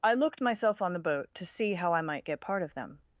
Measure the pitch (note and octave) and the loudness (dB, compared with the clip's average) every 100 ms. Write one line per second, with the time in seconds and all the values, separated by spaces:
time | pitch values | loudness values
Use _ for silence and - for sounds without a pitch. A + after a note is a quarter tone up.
0 | A3 B3 D4+ - B3 A3+ A3 G#3 F#3 F3+ | 4 4 2 2 0 2 2 2 -2 0
1 | D#3+ C#3+ - - F3 - G#3+ F3+ F3 E3 | 0 -2 -4 -6 -4 0 0 0 2 0
2 | D#3+ D3 - D3 - G3 D#3+ - F#2+ C#3+ | 0 -4 -6 -6 -4 -4 -4 -6 -12 -14
3 | _ _ | _ _